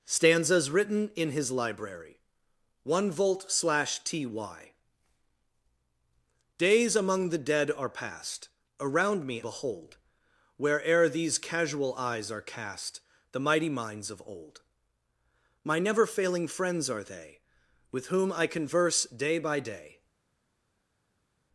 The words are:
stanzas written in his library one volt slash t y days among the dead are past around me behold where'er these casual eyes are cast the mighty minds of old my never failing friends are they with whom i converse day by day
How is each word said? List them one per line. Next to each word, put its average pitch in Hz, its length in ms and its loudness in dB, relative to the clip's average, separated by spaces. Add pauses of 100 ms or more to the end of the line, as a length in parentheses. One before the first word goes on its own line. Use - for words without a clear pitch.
stanzas 165 640 4
written 208 460 0
in 160 160 -2
his 131 200 -2
library 101 640 -6 (680)
one 180 280 2
volt 190 400 0
slash 147 480 2
t 156 260 -4
y 104 480 -10 (1800)
days 220 380 6
among 190 340 2
the 170 80 0
dead 147 340 2
are 135 180 -2
past - 600 -10 (300)
around 165 460 2
me 117 180 -6
behold 110 600 -8 (580)
where'er 151 520 4
these 160 280 -2
casual 143 580 -2
eyes 117 360 -4
are 107 100 -6
cast - 600 -12 (320)
the 131 80 -4
mighty 156 280 2
minds 107 400 -6
of 98 160 -12
old 85 380 -16 (1000)
my 156 160 0
never 208 280 4
failing 180 400 0
friends 175 420 -2
are 107 140 -4
they 80 380 -16 (500)
with 127 160 -6
whom 190 260 0
i 165 140 2
converse 160 580 2
day 143 340 -2
by 151 200 -2
day 95 420 -10 (1500)